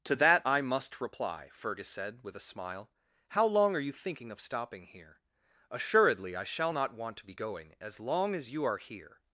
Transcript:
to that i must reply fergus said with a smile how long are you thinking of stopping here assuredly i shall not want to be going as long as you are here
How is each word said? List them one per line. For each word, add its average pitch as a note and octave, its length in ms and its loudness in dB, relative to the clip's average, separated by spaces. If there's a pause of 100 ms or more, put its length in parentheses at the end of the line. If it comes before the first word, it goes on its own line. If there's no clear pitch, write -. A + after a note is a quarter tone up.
to C#3+ 100 2
that D#3+ 280 8
i C#3 180 4
must C3 400 -2
reply F2 500 -4
fergus G2 380 -8
said A2 340 -8
with G2 120 -8
a G2 40 -10
smile F#2 500 -8 (400)
how A3 160 4
long G#3 300 4
are D#3 40 0
you C#3 120 -4
thinking B2+ 400 -8
of G#2 80 -12
stopping A#2 460 -6
here D#2+ 340 -20 (520)
assuredly A2+ 640 4
i F#2 80 -4
shall E3 300 -2
not C3+ 220 0
want A2+ 240 -8
to - 80 -20
be F#2+ 80 -16
going F#2 500 -8
as G#2+ 180 -10
long F3 360 0
as B2+ 160 -8
you D3+ 140 -2
are G#2+ 120 2
here E2+ 420 -14 (160)